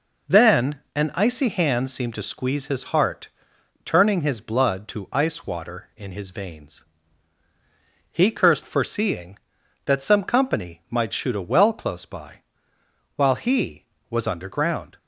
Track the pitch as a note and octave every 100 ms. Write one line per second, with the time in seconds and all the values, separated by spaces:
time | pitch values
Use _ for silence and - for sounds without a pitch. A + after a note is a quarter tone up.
0 | _ _ - F#3 A#3+ D3 C3 D3+ _ -
1 | D3+ - A3+ - B3 - D#3+ B2 C3 -
2 | A#2+ A2 - - B2+ C#3+ - C3+ - D#3
3 | A2 - - _ _ _ _ _ - E3+
4 | G#3+ F#3+ D3 A#2 - A#2 B2+ F#2+ G#2 G#2+
5 | G2 C3+ D#3+ - - E2+ E2 F2+ - -
6 | G2+ F#2 F#2+ G2 F#2+ D#2 D2 - _ _
7 | _ _ _ _ _ _ _ _ _ _
8 | _ - G#3 A3+ F3+ D#3 - C#3+ B2 -
9 | A3 G#2 F2 G2+ _ _ _ _ - C#3
10 | - G#3 F#3 B3 C4 B2 F2+ E2+ _ A#2+
11 | A#2 - C#3 G#2 F2+ C3+ G#3+ A3 - F2
12 | - E2+ D2 - _ _ _ _ _ _
13 | _ - C#3 B2+ A#3+ C4 G#2+ D2 _ _
14 | _ A#2 A2 E2+ F#2 - D#3+ C#3 D#2 -